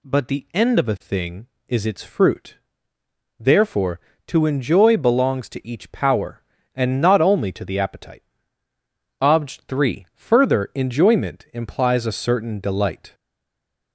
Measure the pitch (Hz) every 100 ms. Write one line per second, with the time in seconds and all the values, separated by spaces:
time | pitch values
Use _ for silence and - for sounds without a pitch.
0 | 135 139 127 139 _ 180 240 226 113 104
1 | _ 95 87 90 113 _ _ 120 107 104
2 | - - 180 - - _ _ _ _ _
3 | _ _ _ _ 113 170 214 107 92 87
4 | _ _ - 165 156 143 123 175 226 220
5 | 127 123 131 131 - - 113 117 - -
6 | 139 120 90 - _ _ _ - 127 131
7 | 165 196 170 196 101 - 98 98 95 -
8 | - - _ _ _ _ _ _ _ _
9 | _ _ 139 160 147 - - 131 139 78
10 | - _ _ 240 254 117 101 139 131 120
11 | 190 220 92 76 - 120 117 - 127 123
12 | 113 - - 120 113 104 98 98 101 -
13 | - _ _ _ _ _ _ _ _